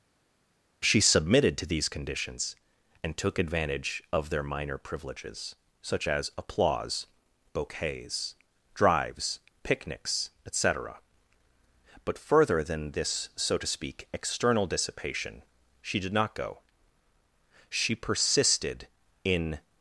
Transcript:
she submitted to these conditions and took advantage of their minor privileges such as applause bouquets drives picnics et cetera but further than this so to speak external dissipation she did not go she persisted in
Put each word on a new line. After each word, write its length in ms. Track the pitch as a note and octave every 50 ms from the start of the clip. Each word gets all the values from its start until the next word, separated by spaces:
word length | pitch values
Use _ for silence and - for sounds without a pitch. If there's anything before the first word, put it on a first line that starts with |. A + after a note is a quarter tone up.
| _ _ _ _ _ _ _ _ _ _ _ _ _ _ _ _ -
she 160 | - - A2+
submitted 580 | - - - F#2 D#2 E2 A2 C#3+ C3+ F#2+ D2
to 80 | - -
these 220 | D#2+ F2 D2+ D2
conditions 680 | - - - C#2+ C2+ C2+ - - - B1+ - - - - _ _ _ _ _ _ _ _ _
and 140 | - E2 E2
took 240 | - - G2 - -
advantage 640 | F2+ D#2 E2+ E2 D#2 D2 C#2 C#2 - - - - - _
of 180 | - D#2+ D2+ D2+
their 140 | D#2 D2 C#2+
minor 340 | C#2+ C#2+ C#2+ D2 D2 C2+
privileges 800 | - _ - - D2+ - C2 C2 - - - - - - - - _ _ _ _ _
such 280 | - - G2+ F#2 - -
as 240 | D2 D2 C#2+ - _
applause 720 | - - - - - F#2 D#2 C2+ A1+ A1+ A#1 - - - _ _ _ _ _ _ _ _ _ _
bouquets 800 | D#2 D2 - - - - D2+ C#2 B1+ A#1+ - - - - - - _ _ _ _ _ _ _ _
drives 640 | - G#2 F#2+ E2+ D2 C2 A#1+ B1 - - - - - _ _ _ _
picnics 680 | _ - C#3 - - D#2+ C2+ - _ - - - - - _ _ _
et 120 | A2 -
cetera 420 | - - F#2 D#2 C2 A#1+ A1 - - _ _ _ _ _ _ _ _ _ _ _ _ _ _ _ _ _ _ - - _
but 140 | - F2 -
further 460 | - - C#3+ D#3 D#3 - F#2 D#2+ D2+
than 260 | D#2+ D#2+ D#2 D2+ D2
this 360 | C#2 F2 D#2 - - - - - _
so 220 | - - - G2+ E2
to 80 | -
speak 420 | - - - D#2 C#2 - - - _
external 540 | - - - - - - - A#2+ A#2+ A2 G2
dissipation 760 | E2 D#2+ D#2 - - - - - D2 B1+ - - A1+ G#1+ A1 - _ _ _ _ _ _ _
she 200 | - - - G#2
did 120 | F2+ F#2+
not 220 | G2+ G#2+ A2 G#2 _
go 280 | - B1+ G#1 - - _ _ _ _ _ _ _ _ _ _ _ _ _ _ _ _ _ _ _ - - _
she 240 | - - - - A2+
persisted 960 | - - - G#2 - - - - C#3+ B2 - - - - D2 B1 B1+ - _ _ _ _ _ _ _
in 380 | _ F#2+ F#2 E2+ E2 D#2+ D#2 E2 _ _ _ _